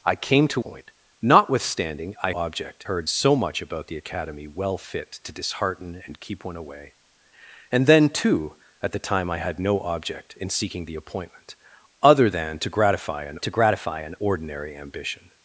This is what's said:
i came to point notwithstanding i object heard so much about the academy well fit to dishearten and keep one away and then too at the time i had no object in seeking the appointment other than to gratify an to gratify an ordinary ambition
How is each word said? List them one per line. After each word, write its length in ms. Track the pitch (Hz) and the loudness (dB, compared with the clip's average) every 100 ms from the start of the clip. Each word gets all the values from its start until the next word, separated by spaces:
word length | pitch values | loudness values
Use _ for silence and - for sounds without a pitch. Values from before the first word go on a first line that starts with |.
i 120 | 92 | 0
came 320 | 92 - 139 147 | -2 2 4 4
to 120 | - | 0
point 300 | - 69 - _ _ _ | -6 -12 -20 _ _ _
notwithstanding 920 | 113 170 202 131 - - 82 76 85 107 | 6 6 6 0 0 -4 -4 -4 -8 -4
i 120 | 92 | -2
object 560 | 87 82 - 78 - | -2 -4 -6 -10 -12
heard 280 | - 90 80 | -6 -4 -2
so 260 | - 143 | 2 4
much 280 | 143 87 - | 4 2 -4
about 240 | 78 82 - | -6 -8 -6
the 100 | 78 | -10
academy 500 | - 92 78 73 76 | -6 -8 -6 -10 -10
well 300 | 78 98 92 | -4 -2 -2
fit 360 | - 82 - - | -6 -8 -8 -14
to 80 | - | -14
dishearten 720 | - - - 98 92 90 90 | -8 -8 -2 -4 -4 -10 -12
and 160 | - - | -14 -16
keep 240 | - 101 | -10 -10
one 120 | 92 85 | -8 -10
away 380 | 76 71 71 _ _ _ _ _ - - - | -12 -14 -18 _ _ _ _ _ -20 -20 0
and 140 | 127 131 | 4 8
then 240 | 156 151 | 8 8
too 460 | - 226 117 78 - _ _ | 4 2 2 0 -10 _ _
at 100 | - | -4
the 60 | 101 | -4
time 320 | - 95 90 | 0 0 0
i 80 | 85 | -2
had 200 | 90 85 | -4 -2
no 220 | 95 101 | 0 0
object 560 | 87 82 - - - - | 0 -4 -6 -10 -14 -10
in 140 | 95 | -6
seeking 340 | - 104 90 | -4 -4 -6
the 120 | 82 78 | -8 -10
appointment 600 | - 98 85 - - - _ - _ _ | -8 -8 -8 -16 -20 -20 _ -20 _ _
other 260 | 139 143 113 | 6 8 6
than 300 | 87 80 78 | 2 -6 -6
to 120 | 85 | -4
gratify 540 | 101 104 92 - 73 | 2 2 2 -4 -6
an 140 | 73 76 | -8 -8
to 120 | - | -4
gratify 500 | - 110 98 - 80 | 2 4 2 -4 -6
an 120 | 78 82 | -10 -4
ordinary 600 | 101 92 78 73 73 73 | -2 -2 -4 -8 -10 -10
ambition 540 | 73 73 - - 90 _ | -12 -10 -10 -10 -18 _